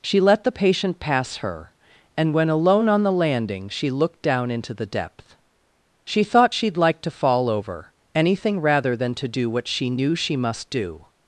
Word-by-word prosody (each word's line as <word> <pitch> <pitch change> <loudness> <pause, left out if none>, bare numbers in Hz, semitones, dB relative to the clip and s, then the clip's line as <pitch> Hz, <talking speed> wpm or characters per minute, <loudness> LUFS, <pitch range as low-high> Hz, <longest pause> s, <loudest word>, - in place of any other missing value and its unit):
She 200 - +2
let 200 +2 +5
the 255 - +1
patient 190 -3 0
pass 130 -4 -2
her, 85 -8 -9 0.4
and 160 -1 +1
when 160 0 +2
alone 185 +8 +4
on 205 0 +4
the 195 - +2
landing 115 - -1
she 140 +7 -3
looked 165 +5 -2
down 125 -6 0
into 115 -2 -6
the - - -8
depth. - - -9 0.7
She 210 0 +1
thought 240 +2 +5
she'd 220 -7 -1
like 165 -2 +3
to 165 0 -8
fall 125 -3 +2
over; 105 -3 -6 0.2
anything 190 +4 +1
rather 145 -5 +2
than 125 0 -3
to 135 - -5
do 120 -1 -3
what 120 +1 -4
she 130 - -2
knew 135 +6 0
she 165 -3 -1
must 115 -3 -4
do. - - -6
155 Hz, 190 wpm, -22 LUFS, 125-190 Hz, 0.7 s, let